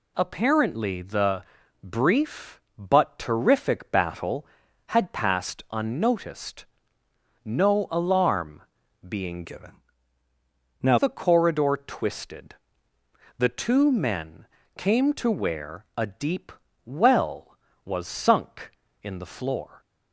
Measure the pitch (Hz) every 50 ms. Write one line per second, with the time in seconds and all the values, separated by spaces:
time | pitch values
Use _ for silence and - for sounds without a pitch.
0 | _ _ _ - 175 180 - - 220 262 302 311 269 175 - 113 107 101 92 90
1 | 90 98 101 104 101 98 98 92 - _ - _ _ _ _ _ - 92 87 113
2 | 127 160 214 277 311 - - - - - - _ _ _ _ - 101 92 139 147
3 | - - _ - - - 117 113 127 196 277 262 - - 120 - - _ - 98
4 | 90 82 80 - - 90 113 147 - _ _ _ _ _ _ _ _ - - 233
5 | 190 175 - - 117 98 92 90 - - - - - _ - 110 110 110 117 147
6 | 202 240 247 196 - 87 - - - - - - - _ _ _ _ _ _ _
7 | _ _ _ _ _ _ _ _ _ 110 110 139 190 208 202 208 190 - - 170
8 | 175 180 190 185 185 151 104 90 82 76 76 - - _ _ _ _ _ _ _
9 | - 90 107 101 92 90 87 87 87 - - - - - - _ _ _ _ _
10 | _ _ _ _ _ _ _ _ _ _ _ _ _ _ _ _ - 131 127 113
11 | 277 262 - - - 180 170 170 165 170 156 151 147 143 139 143 _ - - -
12 | 117 104 - - - - 82 76 71 - - _ _ _ _ _ _ _ _ _
13 | _ _ _ _ _ - _ - 123 123 - - - - 247 269 285 294 262 214
14 | 147 117 101 87 80 80 85 - - _ _ _ _ _ _ - - 190 214 240
15 | 269 294 285 - - 240 208 131 101 90 80 76 76 76 80 95 _ _ _ -
16 | 113 104 98 _ 143 151 180 185 _ - - _ _ _ _ _ _ - 135 151
17 | 202 254 262 190 90 76 71 73 - _ _ _ _ _ _ _ _ 98 95 90
18 | 87 - - - - - - 139 - - _ - - - _ _ _ _ _ _
19 | - 104 95 90 - - - - 131 135 135 95 71 - - - _ _ _ _
20 | _ _